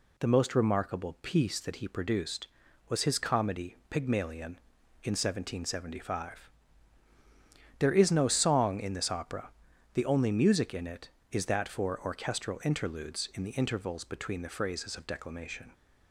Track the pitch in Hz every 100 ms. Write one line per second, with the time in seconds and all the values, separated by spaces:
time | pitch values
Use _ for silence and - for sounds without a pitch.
0 | _ _ 120 123 127 131 110 98 95 95
1 | 87 - - 170 113 - - - 101 -
2 | 90 110 80 - - _ - _ _ 117
3 | - - - 117 107 92 90 - _ 156
4 | 131 110 82 82 82 90 _ _ _ -
5 | - 101 104 95 90 92 82 92 85 80
6 | - 87 87 - - _ _ - _ _
7 | _ - - - _ - - - 139 190
8 | 190 160 131 - 165 143 110 98 98 92
9 | - 87 80 98 - - - _ _ -
10 | 127 139 120 104 175 190 117 87 85 87
11 | - _ _ 107 - 104 101 - 92 90
12 | 95 - - 110 - 90 151 151 95 80
13 | 76 - - - 95 131 127 110 95 85
14 | - - - 92 85 - 98 87 101 -
15 | 78 85 82 82 82 - 85 - _ _
16 | _